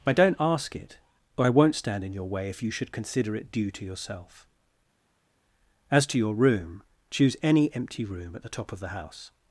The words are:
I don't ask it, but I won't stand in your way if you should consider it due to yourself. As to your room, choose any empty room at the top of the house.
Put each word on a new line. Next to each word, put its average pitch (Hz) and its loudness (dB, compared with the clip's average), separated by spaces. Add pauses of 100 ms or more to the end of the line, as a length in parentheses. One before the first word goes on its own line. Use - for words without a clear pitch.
I 131 4
don't 180 6
ask 160 0
it, - -14 (380)
but 127 2
I 127 6
won't 147 6
stand 101 -6
in 95 -8
your 95 -8
way 98 -4
if 95 -8
you 110 -2
should - -8
consider 110 -4
it - -10
due 104 -2
to - -12
yourself. 92 -12 (1400)
As 143 4
to 131 -2
your 107 0
room, 101 2 (280)
choose 135 2
any 156 4
empty 120 -6
room 87 -10
at - -14
the 113 -14
top - -10
of 98 -12
the 95 -10
house. 82 -12 (200)